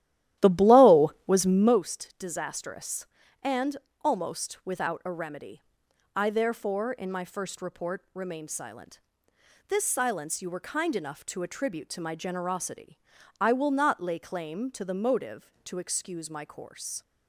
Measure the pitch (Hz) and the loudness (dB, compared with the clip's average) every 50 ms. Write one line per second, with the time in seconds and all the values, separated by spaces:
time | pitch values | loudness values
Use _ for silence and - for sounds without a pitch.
0 | _ _ _ _ _ _ _ _ - 202 175 170 196 214 240 262 269 220 170 151 | _ _ _ _ _ _ _ _ 4 4 6 6 8 10 12 12 12 12 12 10
1 | 147 151 - _ _ - 190 190 185 185 185 190 208 233 247 202 156 - - - | 8 4 0 _ _ 2 2 2 4 4 4 4 6 6 4 4 2 -4 -12 -12
2 | - - - _ 190 180 160 170 156 143 151 - - - - - - - - - | -14 -20 -16 _ -12 -10 -8 -6 -8 -8 -8 -10 -12 -12 -14 -12 -12 -12 -12 -12
3 | - _ _ _ _ _ _ _ - 277 269 247 262 285 277 - _ _ _ _ | -12 _ _ _ _ _ _ _ -4 -4 -2 -2 -2 -4 -6 -8 _ _ _ _
4 | - 294 254 185 165 135 - - - - - - _ 185 185 - 175 160 170 - | 0 0 0 0 -2 -6 -6 -8 -10 -10 -12 -12 _ -8 -6 -4 -4 -4 -4 -6
5 | _ 185 175 165 165 156 147 139 127 98 104 _ _ _ _ _ _ _ _ _ | _ -8 -6 -6 -8 -8 -10 -14 -14 -16 -18 _ _ _ _ _ _ _ _ _
6 | _ _ _ 196 208 214 208 220 226 233 226 - - 208 196 196 214 247 254 - | _ _ _ 0 0 0 2 2 0 0 -2 -4 -4 -4 -2 -2 -2 -4 -6 -6
7 | 190 185 190 185 180 - - 208 196 180 - - 180 175 _ - 175 170 185 196 | -8 -6 -6 -6 -8 -8 -8 -8 -8 -8 -10 -10 -10 -12 _ -8 -6 -6 -6 -8
8 | _ _ _ 185 190 180 165 160 156 151 - - 143 113 104 120 82 - - _ | _ _ _ -10 -10 -8 -10 -10 -10 -10 -10 -10 -10 -12 -14 -16 -18 -20 -20 _
9 | _ _ _ _ _ _ _ _ _ _ _ _ _ _ 381 415 403 - - - | _ _ _ _ _ _ _ _ _ _ _ _ _ _ -2 -2 -2 -2 -2 0
10 | 254 247 214 160 147 160 - - 190 175 175 180 - - - 302 330 349 262 196 | -2 -2 -2 -4 -6 -8 -8 -8 -6 -8 -8 -8 -10 -6 -4 -2 -2 0 -2 -2
11 | 151 139 151 - - - - 190 175 175 - - 269 269 175 156 - _ - - | -4 -6 -12 -10 -12 -10 -6 -6 -6 -6 -6 -4 -4 -4 -4 -6 -10 _ -10 -8
12 | 165 160 160 160 - 185 180 180 175 180 185 180 - - 139 - - - - _ | -6 -8 -8 -6 -6 -6 -6 -4 -4 -4 -4 -4 -6 -10 -10 -14 -18 -20 -20 _
13 | _ _ _ - - - _ _ 196 226 247 254 285 294 277 277 294 294 - - | _ _ _ -20 -20 -20 _ _ 2 2 2 2 2 0 2 2 2 2 2 0
14 | 180 180 165 165 - - 190 180 165 151 156 190 247 262 - - 202 180 185 190 | -4 -6 -6 -6 -8 -8 -8 -8 -6 -8 -8 -8 -8 -10 -8 -8 -6 -6 -4 -2
15 | 214 247 269 208 - 110 107 - _ _ _ _ _ - - 180 175 - - - | 0 0 0 0 -4 -8 -14 -16 _ _ _ _ _ -10 -10 -8 -6 -4 -6 -6
16 | - - 180 170 160 160 156 151 151 - - - 127 - - - - - - - | -6 -8 -12 -12 -12 -12 -12 -12 -14 -14 -16 -18 -18 -18 -16 -14 -12 -12 -12 -12
17 | _ _ _ _ _ | _ _ _ _ _